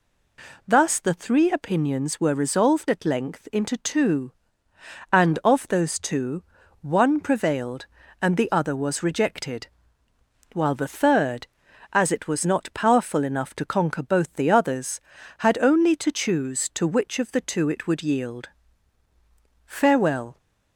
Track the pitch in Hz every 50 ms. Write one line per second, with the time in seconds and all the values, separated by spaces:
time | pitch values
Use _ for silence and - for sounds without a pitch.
0 | _ _ _ _ _ _ _ - - - - _ _ - 208 269 320 320 - -
1 | _ - - _ - - 240 285 330 349 359 311 - - 190 165 151 143 135 131
2 | 139 156 - - 165 156 143 139 143 139 - 185 214 269 311 - - - 240 _
3 | - 165 135 123 131 139 - - _ - - 214 214 - 254 - _ - - 208
4 | 285 226 156 139 127 127 _ _ _ _ _ _ _ _ _ _ - - - -
5 | - _ - 185 180 170 156 - - 220 262 269 - - 196 180 170 156 - -
6 | - - 160 139 127 123 143 180 _ _ _ _ _ _ _ _ - 143 156 190
7 | 240 269 302 302 294 - 269 220 - 165 147 131 123 123 123 131 - _ _ _
8 | - - - _ - 185 180 180 226 - 202 170 147 156 143 135 139 143 139 -
9 | 165 170 160 - 220 - _ - - 139 123 117 - _ _ _ _ _ _ _
10 | _ _ _ _ _ _ _ _ _ _ - 175 160 147 139 127 143 135 - -
11 | - 285 285 226 151 127 120 120 - _ _ _ _ _ - - - _ - 196
12 | 196 160 170 - - - 151 147 - 170 190 170 _ - _ - - 226 240 240
13 | - - - 156 139 135 139 139 131 - - - 147 _ - 202 180 160 - -
14 | 139 _ 190 180 170 - _ - 135 151 196 233 220 - 131 127 123 - - -
15 | _ _ - - - - - _ - 220 220 - 240 262 311 330 339 339 320 -
16 | - 311 - - - 220 185 147 131 131 131 - - - _ - 175 160 170 254
17 | - - - - 247 - - 254 - - - 180 160 147 151 - - - 165 156
18 | 160 151 139 131 127 120 120 120 - - _ _ _ _ _ _ _ _ _ _
19 | _ _ _ _ _ _ _ _ _ _ _ _ _ _ - - - 285 285 262
20 | 202 160 139 127 117 120 127 _ _ _ _ _ _ _ _